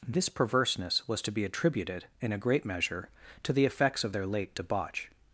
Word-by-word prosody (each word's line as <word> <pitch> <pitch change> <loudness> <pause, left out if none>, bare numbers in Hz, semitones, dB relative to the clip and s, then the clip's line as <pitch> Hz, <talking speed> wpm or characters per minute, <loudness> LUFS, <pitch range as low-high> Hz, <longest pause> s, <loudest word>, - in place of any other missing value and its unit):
This 185 +1 +2
perverseness 125 -8 +2
was 110 -2 -1
to 110 - -2
be 105 -1 -1
attributed, 95 - -1
in 120 -4 -2
a - - -2
great 125 +8 +2
measure, 90 -2 -2 0.3
to - - 0
the 140 0 +6
effects 135 0 +2
of 115 -4 -3
their 95 -2 -2
late 100 -2 -3
debauch. - - -3
110 Hz, 190 wpm, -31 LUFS, 95-130 Hz, 0.3 s, the